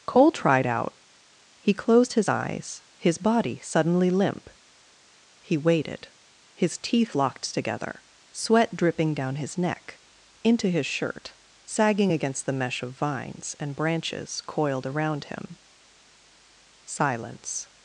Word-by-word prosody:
Cole 270 +6 +8
tried 130 - +3
out. 115 -2 -2 0.6
He 205 - +3
closed 240 +4 +5
his 220 -4 +2
eyes, - - -3
his 170 -4 +1
body 220 +4 +1
suddenly 175 +2 +3
limp. 190 +2 0 0.9
He 170 - -1
waited, 160 0 0 0.4
his 175 -2 -1
teeth 235 -2 +1
locked - - -1
together, - - -5 0.3
sweat 225 -4 +3
dripping 165 -3 +1
down 135 -2 -4
his 145 +4 -7
neck, 180 0 -4 0.4
into 225 -2 +4
his 160 -6 0
shirt, - - -4 0.3
sagging 210 -4 +3
against 140 -4 -2
the 135 - -1
mesh 125 -2 -2
of 125 +1 -9
vines 145 -3 -5
and 145 -2 -6
branches 160 +2 -3
coiled 140 -4 -2
around 155 +1 -2
him. 195 -4 -12 1.3
Silence. - - -3
165 Hz, 125 wpm, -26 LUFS, 145-205 Hz, 1.3 s, Cole